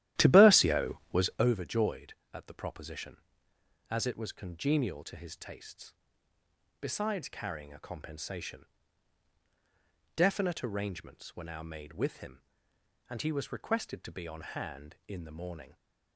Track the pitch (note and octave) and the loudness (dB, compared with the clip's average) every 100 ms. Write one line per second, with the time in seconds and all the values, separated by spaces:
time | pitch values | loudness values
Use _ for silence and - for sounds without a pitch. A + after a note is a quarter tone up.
0 | _ - C3+ F3 G#3+ - E2 D2+ C2 - | _ 4 10 12 12 10 6 2 0 -6
1 | - F2+ F#2+ - A#2+ G2+ F2 A2+ G#2 C2+ | 0 0 0 2 2 2 0 2 0 -2
2 | D2 - _ E2+ - - E2+ - D2+ D#2 | -14 -20 _ -14 -12 -8 -8 -8 -10 -10
3 | C#2 - _ _ _ _ _ _ _ A2+ | -12 -16 _ _ _ _ _ _ _ -2
4 | B2+ A2+ A2 - F#2 E2+ C#3 D3+ A2+ D2 | -2 -4 -8 -6 -10 -2 2 2 2 -4
5 | E2 D#2 E2 - - - - - - _ | -10 -10 -12 -12 -12 -14 -16 -18 -20 _
6 | _ _ _ _ _ _ _ _ C3+ - | _ _ _ _ _ _ _ _ -8 -2
7 | G#3+ G3+ - - G#2 D#2+ D2 C#2+ - E2+ | -2 -2 -6 -8 -6 -6 -10 -14 -10 -10
8 | D#2 D#2 - F#2 - C#2 - _ _ _ | -8 -10 -6 -6 -6 -12 -20 _ _ _
9 | _ _ _ _ _ _ _ _ _ _ | _ _ _ _ _ _ _ _ _ _
10 | _ - F#3 - F#3+ E3 A#2+ G2+ G2+ F2+ | _ 2 2 4 -2 -2 -2 -2 -2 -4
11 | - - - - E2 D#2+ D#2+ D#2 D2 D#2 | -12 -16 -14 -10 -8 -6 -6 -8 -10 -4
12 | C#3+ - D2 B1+ _ _ _ _ _ _ | -4 -4 -14 -14 _ _ _ _ _ _
13 | _ A#2+ D#3 D3 - A2+ - A3 - F#2 | _ -6 -2 -4 -4 -10 -2 -2 -2 -10
14 | - F2 E2+ D#2+ E2 D3+ F#2 C#2 D2 - | -8 -8 -8 -8 -8 -6 -6 -8 -14 -18
15 | - F#2+ D#2+ D#2 F2+ E2 C2+ - _ _ | -10 -8 -8 -8 -8 -8 -12 -20 _ _
16 | _ | _